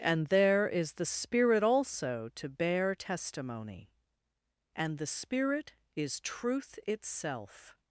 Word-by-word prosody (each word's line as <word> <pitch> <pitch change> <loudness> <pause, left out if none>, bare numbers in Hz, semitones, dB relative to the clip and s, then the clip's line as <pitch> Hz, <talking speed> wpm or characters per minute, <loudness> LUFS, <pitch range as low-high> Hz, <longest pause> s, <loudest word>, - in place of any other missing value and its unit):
And 165 -2 +2
there 195 +3 +6
is 165 -4 -1
the 175 - -4
Spirit 235 +6 +4
also 210 - +1
to 150 - -8
bear 175 +7 +1
testimony, 120 - -7 0.8
and 155 -1 -2
the 155 - -5
Spirit 270 - -1 0.2
is 150 -4 -3
Truth 265 - -4
itself. 145 - -6
175 Hz, 115 wpm, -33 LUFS, 145-220 Hz, 0.8 s, there